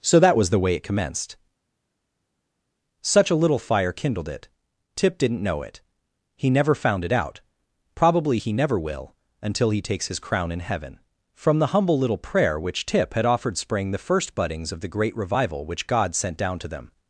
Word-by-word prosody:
So 170 - +7
that 185 +1 +8
was 110 -5 +3
the 105 - +3
way 90 -1 +2
it - - -4
commenced; - - -3 1.7
such 200 -1 +6
a 175 - +3
little 155 -4 +3
fire 95 -6 0
kindled - - -4
it. - - -11 0.5
Tip 190 -1 +1
didn't 120 -5 0
know 90 -8 -2
it; 70 - -14 0.6
he 135 - +1
never 145 +3 +4
found 100 -9 0
it 85 - -4
out; - - -1 0.5
probably 165 -7 +4
he 110 +1 -3
never 135 +2 +1
will, 75 -5 -8 0.3
until 105 +2 0
he 105 -1 -1
takes - - -3
his - - -5
crown 85 -2 -3
in 85 - -6
heaven. 85 - -7 0.3
From 155 -1 +2
the 155 +3 +1
humble 185 -7 +4
little 125 -5 +1
prayer 75 -4 0
which 90 +2 -4
Tip - - 0
had 115 +1 +1
offered 120 -5 +1
sprang 95 -3 -3
the 95 -1 -6
first 185 0 0
buddings 80 -1 -3
of 80 - -10
the - - -9
great 110 +2 -1
revival 105 -5 -2
which - - -6
God - - +1
sent - - -2
down 90 -3 -3
to - - -9
them. - - -12
110 Hz, 195 wpm, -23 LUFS, 90-150 Hz, 1.7 s, that